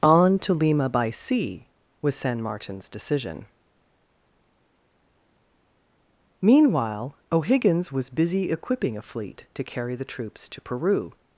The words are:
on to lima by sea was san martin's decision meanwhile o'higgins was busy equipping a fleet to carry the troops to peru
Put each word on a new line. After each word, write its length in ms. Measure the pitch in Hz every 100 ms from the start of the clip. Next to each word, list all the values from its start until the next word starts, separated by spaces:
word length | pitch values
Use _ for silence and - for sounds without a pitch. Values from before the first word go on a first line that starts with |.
on 360 | 156 165 180 190
to 160 | -
lima 340 | 165 156 151 135
by 220 | 123 113
sea 580 | - - 254 131 92 - _ _ _
was 140 | 147
san 260 | - 135 120
martin's 480 | 113 107 - 98 -
decision 560 | 107 - 147 110 80 107 _ _ _ _ _ _ _ _ _ _ _ _ _ _ _ _ _ _ _ _ _ _ _ _ _ _ _ _ _
meanwhile 760 | 190 285 294 156 113 104 131 - _
o'higgins 600 | 165 156 262 214 170 180
was 180 | 135 123
busy 400 | 127 170 190 190
equipping 480 | 160 - 254 139 107
a 40 |
fleet 440 | - 120 104 - -
to 80 | -
carry 320 | 131 - 120
the 100 | 123
troops 440 | 131 - 110 - -
to 120 | -
peru 540 | - 123 170 180 87 - _